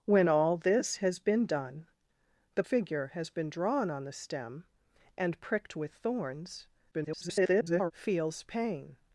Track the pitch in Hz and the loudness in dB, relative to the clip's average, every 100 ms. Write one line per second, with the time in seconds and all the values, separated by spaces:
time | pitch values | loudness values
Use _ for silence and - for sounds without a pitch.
0 | - 202 170 151 160 170 180 220 - - | 6 6 6 6 4 2 2 2 2 -2
1 | 190 180 - 220 226 147 131 143 160 _ | -2 0 0 2 2 0 -2 -12 -18 _
2 | _ _ _ _ _ - 185 247 185 151 | _ _ _ _ _ -4 0 0 0 -4
3 | 139 170 165 - 156 165 190 285 196 143 | -4 -6 -6 -4 -4 -2 0 0 0 -4
4 | 135 - - 147 117 139 - _ _ _ | -8 -12 -8 -6 -6 -12 -16 _ _ _
5 | _ - 180 160 - 156 - 160 147 _ | _ -4 -4 -4 -4 -4 -4 -8 -8 _
6 | 226 247 139 143 175 - - _ _ 160 | -4 -2 -4 -8 -12 -16 -20 _ _ -6
7 | 151 160 175 - 185 190 170 175 180 - | -4 -6 -2 2 4 4 4 0 0 -2
8 | - 175 160 - - 233 233 151 139 139 | -2 0 -2 -6 -8 -4 -4 -4 -10 -20
9 | _ | _